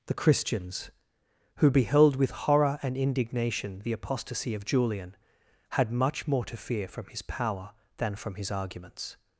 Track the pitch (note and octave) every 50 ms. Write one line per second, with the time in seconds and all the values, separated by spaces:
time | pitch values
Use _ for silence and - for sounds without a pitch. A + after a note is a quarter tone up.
0 | _ - - - - D#3+ C#3 - - - B2 G2+ F#2 F2+ F2+ - - - _ _
1 | _ _ _ _ _ _ _ _ _ _ _ - D#3+ C#3+ B2+ C#3+ A#2+ - C#3 D3
2 | D3+ D3 C3+ C3 C#3 - - - - - D3 D3 D3 C#3 C#3 - - C3 B2+ C3+
3 | C3+ C#3 C3 C3 A#2+ A#2 - A#2+ A#2 A#2+ - - - G#2 F#2+ F#2+ G#2 A2+ A2+ G#2+
4 | - - C3+ A#2+ - - B2+ - - C3 A2 G#2 G2+ - C#3 B2+ B2 A#2 G#2+ G2
5 | F2+ F2+ F2+ _ _ _ _ _ _ _ _ _ _ _ - - B2 A2 A#2+ B2
6 | B2+ C3+ - - - D3+ C#3 B2+ A#2 - - - - - B2 G#2+ F#2+ F2+ - -
7 | G#2 - - - - - - - B2+ A2+ G2+ F#2+ F#2 G2 - _ _ _ _ -
8 | B2+ G#2+ G2+ G2 - A2 F#2 G2 G2+ - G#2 G2 F#2+ F#2 - F2+ F2+ F2 _ -
9 | - - - _ _ _ _